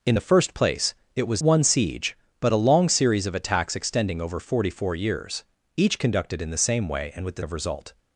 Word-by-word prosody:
In 120 - +3
the 105 - -1
first 185 -2 +4
place, - - +1 0.2
it 125 -2 -2
was 115 +6 -1
one 160 0 +6
siege, 145 - +2 0.2
but 120 -2 +1
a 110 0 +2
long 160 +6 +6
series 110 -9 +3
of 95 - -6
attacks - - -1
extending 95 -8 -2
over 85 +1 -6
forty 110 -8 -2
four 90 -4 -4
years, 105 +6 -4 0.3
each 200 +6 +2
conducted 105 - -2
in 80 - -6
the 80 - -8
same 115 -7 +2
way 70 0 -5
and 90 - -10
with 90 -1 -7
the - - -8
of - - -8
result. - - -7
110 Hz, 220 wpm, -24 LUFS, 90-130 Hz, 0.3 s, one